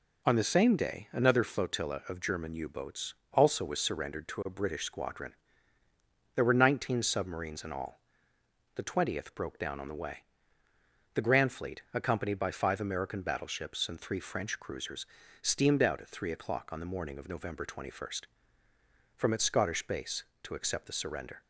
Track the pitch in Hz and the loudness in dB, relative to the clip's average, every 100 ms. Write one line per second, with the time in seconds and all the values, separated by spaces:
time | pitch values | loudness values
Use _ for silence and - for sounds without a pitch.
0 | _ _ - 117 104 175 240 208 76 - | _ _ 4 4 4 6 6 6 2 -4
1 | - 123 127 123 107 - 90 - 78 69 | -8 4 6 6 2 0 -2 -2 -2 -4
2 | - 90 - 90 80 80 76 71 69 - | -6 -6 -4 -4 -4 -6 -6 -6 -8 -8
3 | - - _ - 117 - 82 - - 82 | -10 -12 _ 6 6 6 -4 -2 -2 -2
4 | 71 76 82 - 95 92 98 76 - - | -4 -6 -8 -6 -6 -2 -2 -2 -6 -4
5 | 64 - 64 - _ _ _ _ _ _ | -6 -6 -12 -12 _ _ _ _ _ _
6 | _ _ _ - 120 123 131 139 - 123 | _ _ _ 2 4 8 6 6 0 0
7 | 113 110 92 82 82 78 80 69 65 - | 0 -2 -2 -4 -6 -8 -8 -8 -8 -12
8 | _ _ _ _ _ _ _ - - - | _ _ _ _ _ _ _ -8 -2 0
9 | 156 76 - - 85 - 78 71 69 76 | 0 -2 -8 -6 -6 -4 -6 -4 -8 -6
10 | 71 73 _ _ _ _ _ _ _ _ | -8 -10 _ _ _ _ _ _ _ _
11 | _ - 113 135 135 - 69 - - 123 | _ -2 6 6 6 0 -10 -10 -6 -2
12 | - 110 101 101 95 - 98 98 104 92 | 0 0 0 0 -2 2 2 2 0 -2
13 | 95 101 85 65 - - 78 - - 85 | -2 -4 -2 -4 -4 -8 -8 -4 -4 -6
14 | - 95 - 98 107 - - 65 - - | -4 -6 -4 -6 -6 -6 -6 -8 -8 -10
15 | - - - - - - 139 143 117 76 | -14 -18 -20 -6 -2 4 4 6 4 2
16 | - - 87 78 - 71 - 78 87 92 | -8 -6 -4 -4 -4 -4 -4 -8 -4 -4
17 | 78 69 69 85 90 80 80 - 69 - | -4 -6 -8 -8 -6 -6 -8 -8 -10 -8
18 | - - - _ _ _ _ _ _ _ | -8 -8 -10 _ _ _ _ _ _ _
19 | _ _ 117 110 - 123 95 80 - 82 | _ _ 0 2 2 4 2 0 -4 -6
20 | 65 - - _ - 76 - - - - | -4 -8 -10 _ -10 -6 -4 -4 -6 -8
21 | 78 73 65 - | -6 -6 -8 -14